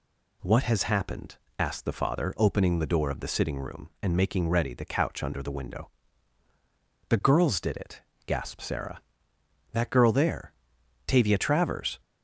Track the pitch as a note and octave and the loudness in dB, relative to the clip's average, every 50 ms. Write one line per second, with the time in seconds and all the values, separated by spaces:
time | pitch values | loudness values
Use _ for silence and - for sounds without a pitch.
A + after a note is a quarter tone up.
0 | _ _ _ _ _ _ _ _ - F2+ G#2 B2 - A#2+ A#2 G2 - - A2 G2+ | _ _ _ _ _ _ _ _ 0 2 2 4 4 2 0 0 0 0 0 -2
1 | G2 - - - - - - _ _ _ _ - E2+ D2 - - - D#2+ D2+ - | -2 -4 -8 -8 -8 -12 -16 _ _ _ _ -4 -2 -2 -2 -6 -6 -6 -4 -2
2 | B1+ G#1+ A#1+ - C2+ F2+ - - A2 G2+ - G2+ F#2+ F2+ F2 E2+ D#2+ C#2+ F2 D#2+ | -4 -4 -2 -4 -4 -4 0 2 2 4 4 4 2 4 2 2 0 0 0 0
3 | D2+ C#2+ C#2 C#2+ - - - - G2+ - C#2+ C#2 C2+ - - - - - _ _ | 0 0 -2 -4 -6 -6 -2 -2 -2 -2 -2 -6 -8 -8 -10 -12 -16 -18 _ _
4 | - F#2+ E2+ F2+ F#2+ - - F#2 F2 E2 F2 F2 D#2+ C2 A#1+ - D#2 _ - - | -2 0 2 2 0 2 0 0 0 2 2 0 0 -2 -6 -10 -10 _ -2 -2
5 | E2 - - - - C#2 C#2 C#2 C2+ C#2 C#2 C#2 C2+ A#1 A#1 - - - _ _ | -2 -2 -2 -6 -6 -6 -4 -6 -6 -6 -6 -6 -8 -8 -10 -12 -12 -14 _ _
6 | _ _ _ _ _ _ _ _ _ _ _ _ _ _ _ _ _ _ _ _ | _ _ _ _ _ _ _ _ _ _ _ _ _ _ _ _ _ _ _ _
7 | _ _ A#2+ G#2 - C3+ C#3 E3 F3+ D3 G2 - - D#2 - - - - - - | _ _ -2 2 4 4 6 6 4 2 0 0 -4 -4 -4 -4 -8 -12 -14 -20
8 | _ _ _ _ _ - D2+ B1+ - - - - - - - A1+ - - - - | _ _ _ _ _ -4 -4 -4 -4 -10 -14 -14 -8 -6 -6 -6 -6 -8 -12 -14
9 | _ _ _ _ _ _ _ _ _ _ _ _ _ _ - A2+ A#2 - - B2+ | _ _ _ _ _ _ _ _ _ _ _ _ _ _ -2 -2 -2 2 4 6
10 | B2 A#2 G#2+ C3 D#3 E3 F2 C2+ - - _ _ _ _ _ _ _ _ _ _ | 6 6 6 4 2 0 -2 -4 -10 -16 _ _ _ _ _ _ _ _ _ _
11 | _ - - B2+ A2 G#2 G#2 G2 - - D3 D#3+ F3 A2+ A#1+ G1+ - - - - | _ 2 2 4 4 4 2 2 2 0 0 0 0 -2 -2 -6 -6 -10 -10 -10
12 | _ _ _ _ | _ _ _ _